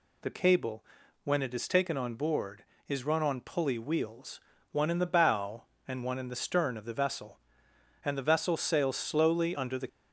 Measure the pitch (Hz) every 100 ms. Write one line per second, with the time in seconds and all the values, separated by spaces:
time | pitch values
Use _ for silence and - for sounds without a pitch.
0 | _ _ 139 - 180 175 123 110 _ -
1 | - _ 147 143 131 120 - 185 180 143
2 | 123 117 156 151 98 101 _ _ - 139
3 | 127 160 151 131 - - 156 117 117 160
4 | 107 117 - - _ _ _ 147 156 175
5 | 175 175 160 107 101 110 _ _ - 127
6 | 123 127 127 123 - 180 147 113 107 117
7 | 139 - 104 - _ _ _ _ _ _
8 | 143 139 131 160 - 165 - 156 135 123
9 | - 151 156 170 170 147 127 127 131 _
10 | _